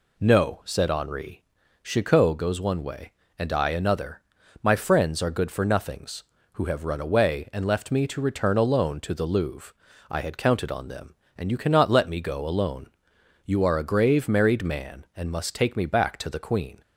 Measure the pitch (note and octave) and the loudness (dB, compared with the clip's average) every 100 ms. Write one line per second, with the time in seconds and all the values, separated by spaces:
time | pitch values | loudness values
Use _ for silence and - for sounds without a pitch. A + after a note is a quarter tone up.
0 | _ _ G#2+ A2+ E2 - - - E2+ D2+ | _ _ 6 6 4 -4 -6 -2 0 0
1 | D2 C#2+ D2+ - _ _ _ _ - A#2 | -4 -8 -10 -16 _ _ _ _ -4 -4
2 | G#2+ E3 F2+ D#2 E2+ F#2 G2 F2 C#2 C#2 | 4 4 4 2 -4 -2 -2 -2 -6 -10
3 | - _ _ - E2+ D#2 D2 E2 G2 F#2 | -16 _ _ -10 -4 -2 0 0 0 0
4 | D2 - _ _ _ - G#2 G#2+ - F#3 | -4 -14 _ _ _ -2 2 2 4 4
5 | E2+ D#2+ E2+ E2 F2+ - G2+ G#2 - - | 4 0 -2 0 -2 0 0 0 -2 -12
6 | D#2+ - _ _ _ - E2+ D2+ D#2+ D2+ | -14 -16 _ _ _ -6 -4 -2 -4 -4
7 | D2+ G#2+ G2 C#2+ - G2+ G2 G#2 - C3 | 0 2 2 0 -6 -4 -2 -2 0 -2
8 | C#3 - C3+ - G2+ G#2 A#2 C3+ D#2+ D2 | -2 -2 -4 0 2 2 2 2 0 -4
9 | - - D#2+ G2 D2+ - - _ _ - | -6 -4 0 0 -2 -6 -20 _ _ -20
10 | _ D2+ D#2 F2+ B2+ A#2+ D2 C2+ C2 C2 | _ -6 -6 0 2 2 0 -8 -8 -14
11 | - _ _ - F2+ B2 D3+ D#3 B2 B2 | -16 _ _ -8 -4 -2 2 4 6 4
12 | D#2+ E2+ E2+ C#2+ D2 F#2 F#2 C2 - _ | 2 -6 -6 -6 -2 0 0 -4 -14 _
13 | _ _ _ _ - G2 F#2 D#2 D2+ G#2 | _ _ _ _ -2 2 2 2 0 2
14 | A#2 D3 C3 G#2 G#2+ A#2 F2 C#2+ C2 C#2 | 4 2 2 4 4 2 -2 -4 -8 -16
15 | - - E2+ E2 - - B2 A#2 E2+ A#2 | -18 -8 -6 -4 -6 -2 -2 0 0 0
16 | - - - - - A2+ C2+ - _ | 0 -4 -10 -8 -2 -2 -2 -14 _